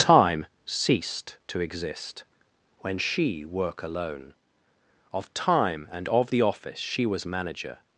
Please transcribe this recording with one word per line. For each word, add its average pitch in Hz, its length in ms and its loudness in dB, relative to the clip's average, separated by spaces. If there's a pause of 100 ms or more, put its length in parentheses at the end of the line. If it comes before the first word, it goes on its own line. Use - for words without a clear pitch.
Time 90 460 6 (180)
ceased - 800 -2
to - 140 -6
exist 85 640 -6 (560)
when 95 180 -4
she 92 480 -2
work 90 380 -4
alone. 80 500 -6 (800)
Of 95 220 -6
time 92 560 2
and 90 180 -6
of 120 220 2
the 123 120 2
office 101 380 0
she - 260 -2
was 98 200 -2
manager. 85 540 -6 (180)